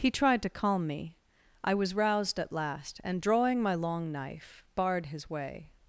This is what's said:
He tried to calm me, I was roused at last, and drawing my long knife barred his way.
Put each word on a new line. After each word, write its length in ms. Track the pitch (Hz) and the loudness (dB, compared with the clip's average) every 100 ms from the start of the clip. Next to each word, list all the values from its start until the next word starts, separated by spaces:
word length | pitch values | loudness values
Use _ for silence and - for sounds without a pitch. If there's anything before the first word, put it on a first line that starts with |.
He 80 | 262 | 2
tried 320 | - 277 247 | 4 4 4
to 80 | 196 | 0
calm 380 | - 208 190 160 | 0 0 2 0
me, 260 | 147 160 - _ _ _ _ | -4 -8 -14 _ _ _ _
I 120 | - | 0
was 180 | 196 190 | 0 0
roused 460 | 196 214 208 202 - | 2 2 2 0 -2
at 120 | - | -4
last, 480 | 160 151 143 - - | -4 -4 -6 -10 -10
and 160 | - 180 | -4 -2
drawing 420 | 202 226 247 247 | 2 4 4 2
my 120 | 208 | 2
long 360 | 170 165 170 165 | 0 0 -2 -4
knife 520 | 143 135 156 - - _ | -4 -6 -10 -16 -20 _
barred 340 | - 185 180 151 | -2 0 0 -4
his 200 | 151 - | -10 -6
way. 440 | 156 135 - 151 _ | -6 -6 -8 -16 _